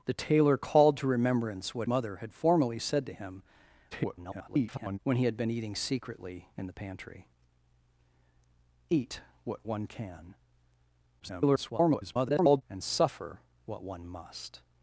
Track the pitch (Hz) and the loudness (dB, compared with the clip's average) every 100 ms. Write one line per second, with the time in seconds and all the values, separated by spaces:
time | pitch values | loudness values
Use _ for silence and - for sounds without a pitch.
0 | - 123 - 156 147 135 - 156 151 143 | -4 -6 2 4 6 4 4 8 8 6
1 | 135 123 120 123 113 95 - 123 110 127 | 0 2 2 2 -2 -6 -8 -6 -2 0
2 | 113 95 110 - 160 170 123 113 - 147 | -2 -10 -12 -2 4 4 2 -2 0 -2
3 | 120 - 95 95 _ _ _ _ _ - | -2 -10 -12 -12 _ _ _ _ _ -4
4 | - - 90 95 - 120 113 - 107 98 | -4 -4 -12 -12 -2 0 0 -4 -6 -4
5 | 139 123 127 110 117 117 110 101 - 131 | 0 2 2 0 -2 -2 -6 -6 -4 -4
6 | - 113 95 90 - - 92 - 101 92 | -4 -12 -12 -12 -14 -10 -10 -8 -10 -10
7 | - 87 - _ _ _ _ _ _ _ | -14 -18 -20 _ _ _ _ _ _ _
8 | _ _ _ _ _ _ _ _ _ 165 | _ _ _ _ _ _ _ _ _ 0
9 | 117 - - _ - - 107 107 104 - | 0 -12 -16 _ -10 -8 -4 -4 -4 -8
10 | 101 80 82 - _ _ _ _ _ _ | -10 -10 -18 -20 _ _ _ _ _ _
11 | _ _ - 87 143 135 - 117 170 143 | _ _ -12 0 2 2 0 2 4 2
12 | 95 120 127 147 165 139 _ 95 - - | 0 -2 2 4 6 6 _ -10 -4 2
13 | 165 - 82 - _ _ - 104 92 87 | 2 2 -12 -14 _ _ -12 -10 -8 -10
14 | 87 90 82 - - - _ _ | -10 -12 -14 -14 -16 -18 _ _